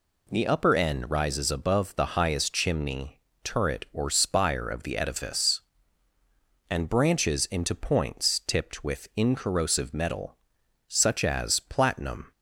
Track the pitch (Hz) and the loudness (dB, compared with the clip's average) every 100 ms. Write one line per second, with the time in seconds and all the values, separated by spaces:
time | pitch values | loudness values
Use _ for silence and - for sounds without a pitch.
0 | _ _ _ 104 104 151 180 92 82 69 | _ _ _ 0 2 2 4 4 2 0
1 | 60 76 76 69 69 71 90 98 95 - | 0 0 0 0 -2 0 2 2 2 -2
2 | 73 - 82 73 - - 92 80 71 67 | 0 2 2 0 -2 0 0 0 -2 -6
3 | 67 - _ _ - 120 92 60 - - | -10 -14 _ _ -6 -2 0 -2 -8 -6
4 | 73 - - 98 92 67 57 60 73 57 | -2 0 2 2 2 0 -4 -6 -4 -2
5 | - 67 - - - - _ _ _ _ | -2 -4 -6 0 0 0 _ _ _ _
6 | _ _ _ _ _ _ _ 87 80 113 | _ _ _ _ _ _ _ -2 2 2
7 | 151 170 - 69 - 90 85 87 - 135 | 2 2 0 0 -2 -2 -2 -4 0 0
8 | 67 - - - - 85 - - 73 67 | 0 -2 -2 -2 0 -2 -2 -8 -6 -6
9 | - - 117 131 107 90 80 - 65 76 | -6 0 0 2 0 0 2 0 -2 -2
10 | 85 50 50 _ _ _ _ _ _ - | -2 -4 -8 _ _ _ _ _ _ 2
11 | 110 - 85 65 57 - _ - 131 - | 2 2 0 0 0 -2 _ 2 2 2
12 | 69 60 - _ | -6 -8 -14 _